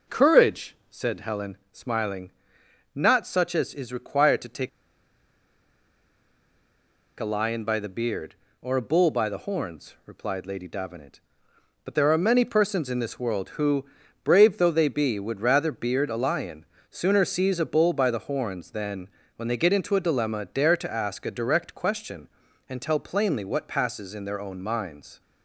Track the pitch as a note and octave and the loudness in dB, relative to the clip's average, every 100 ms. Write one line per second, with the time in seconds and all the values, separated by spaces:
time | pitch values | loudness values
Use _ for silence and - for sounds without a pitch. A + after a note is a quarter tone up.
0 | _ - D4 D#4 B2+ E2+ - _ _ - | _ 4 8 8 6 0 -16 _ _ -6
1 | B2 F#2+ A#2 G#2 G2+ F#2 _ - - A2+ | -4 -4 -6 -4 -6 -10 _ -14 -4 -2
2 | G#2+ G2 F2+ _ _ _ _ _ _ C#3 | -2 -6 -10 _ _ _ _ _ _ 0
3 | F3+ B3 - - F3 E3+ C3 D3 A#2+ B2 | 2 2 0 -2 0 0 -2 -6 -8 -8
4 | - C#3 D3+ B2 A#2+ - C3 _ _ _ | -4 4 4 4 -2 -8 -8 _ _ _
5 | _ _ _ _ _ _ _ _ _ _ | _ _ _ _ _ _ _ _ _ _
6 | _ _ _ _ _ _ _ _ _ _ | _ _ _ _ _ _ _ _ _ _
7 | _ - A2 G#2+ A2+ A#2 G#2+ A2 G2+ F#2+ | _ -8 -4 -2 -2 -2 -2 -4 -4 -4
8 | A#2 G2 D#2+ - _ _ B2+ C3 G#2+ E3 | -4 -4 -8 -16 _ _ -4 -4 2 2
9 | F3 A#2+ G#2+ G2+ - F#3+ G2 D#2+ - - | 4 2 -2 -4 -4 -4 -4 -8 -18 -20
10 | - G2 G#2+ F#2+ F2+ F#2+ F2 G2 F#2 E2 | -20 -8 -4 -4 -4 -8 -6 -8 -8 -10
11 | C#2 - _ _ _ _ _ _ - - | -18 -20 _ _ _ _ _ _ -4 0
12 | C#3+ D#3+ G3 B3 B3 G#3+ G#3 - B2 B2 | 2 4 4 2 4 2 0 -2 -2 -2
13 | A#2 - B2 G#2 F#2+ - D3 C#3+ - _ | -4 -4 -2 -2 -4 -2 0 0 -4 _
14 | _ _ - F3+ G#3 - F3 D#3 D3+ C#3+ | _ _ 4 8 8 6 2 4 0 2
15 | C#3+ G#2 G2+ G#2 A#2 C#3+ D3+ A#2+ A#2+ B2+ | 0 0 -4 -2 2 2 2 -4 -2 0
16 | C#3+ A#2 C3 E3+ F#2+ D#2 - _ _ - | -2 -2 -2 -2 -6 -10 -18 _ _ -4
17 | F#3 G3+ F3+ - F#3+ E3+ D3 D#3 E3+ C#3+ | 2 2 2 0 0 0 0 4 4 4
18 | B2+ A2+ - C#3 A2 F#2 - G#2+ G#2 G2 | 2 0 -4 -4 -2 -6 -8 -6 -4 -6
19 | F#2 _ _ - A#2 A#2+ E3+ G3 - G3 | -10 _ _ -8 -4 0 2 2 0 0
20 | E3+ C3 A2 G#2+ G#2 C3+ D3+ E3+ - A2+ | 0 0 0 -2 -4 0 2 2 -2 -4
21 | G#2 - A2+ G#2 A#2 E3 - - F#3+ G#3+ | -4 -4 -8 -4 0 -2 -2 -6 -4 -4
22 | - E2 D2 _ _ _ _ B2+ - D#3 | -10 -12 -14 _ _ _ _ -8 -2 -2
23 | - G3 G#3+ B2+ G2 C#3 - C#3+ B2 - | -2 -2 0 -2 -2 -6 -2 -2 -2 -4
24 | F#2+ G#2 G2 G2+ G2+ F#2 G2 A#2 F#2 D2 | -10 -8 -6 -6 -6 -6 -4 -4 -4 -10
25 | - - _ _ | -20 -20 _ _